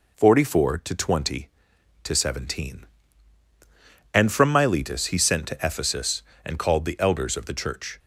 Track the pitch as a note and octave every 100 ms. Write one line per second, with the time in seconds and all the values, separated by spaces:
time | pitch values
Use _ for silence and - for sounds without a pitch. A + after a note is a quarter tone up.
0 | _ _ G#2+ B2 D3 E2+ C2+ D#2 - -
1 | - E2 D2 C2 C#2+ _ _ _ _ _
2 | - - D2+ C2+ B1+ - C#2+ - - _
3 | _ _ _ _ _ _ _ _ - _
4 | _ G#2 G#2+ - C#3+ D3 C#3 E2 C2+ C2+
5 | - F2+ - E2 D2+ - D#2 - D2 C2+
6 | - - _ - - D#2 - D#2+ D#2+ -
7 | F#2+ D#2 C2 - G#1+ C2+ D2+ B1 - -